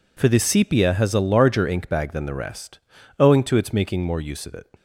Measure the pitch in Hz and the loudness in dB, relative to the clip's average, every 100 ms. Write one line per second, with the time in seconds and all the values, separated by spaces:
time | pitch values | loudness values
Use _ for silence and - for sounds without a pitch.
0 | _ - 131 117 - 202 208 131 90 92 | _ -2 2 2 2 0 2 2 2 0
1 | 107 104 95 107 131 107 85 90 - 80 | 0 0 0 2 2 2 -2 -4 -4 -6
2 | 73 78 71 69 55 - - - _ - | -4 -6 -8 -8 -10 -14 -20 -20 _ -20
3 | - - 143 139 127 120 - 107 92 92 | -20 4 6 6 4 0 0 -2 -2 -2
4 | 87 82 73 69 - 85 - _ | -2 -4 -6 -10 -12 -16 -20 _